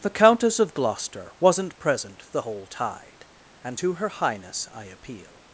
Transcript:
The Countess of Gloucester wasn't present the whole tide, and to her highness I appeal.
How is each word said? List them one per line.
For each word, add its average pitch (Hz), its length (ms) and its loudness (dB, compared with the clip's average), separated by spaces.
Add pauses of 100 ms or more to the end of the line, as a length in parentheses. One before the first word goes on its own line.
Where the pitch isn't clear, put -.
The 202 80 -4
Countess 226 480 6
of 214 160 2
Gloucester 107 640 -4
wasn't 180 380 4
present 110 540 -4
the 143 100 -2
whole 104 280 -8
tide, - 580 -10 (380)
and 127 160 -10
to 180 160 -2
her 190 160 -4
highness 104 680 -4
I 110 120 -14
appeal. 92 560 -16 (120)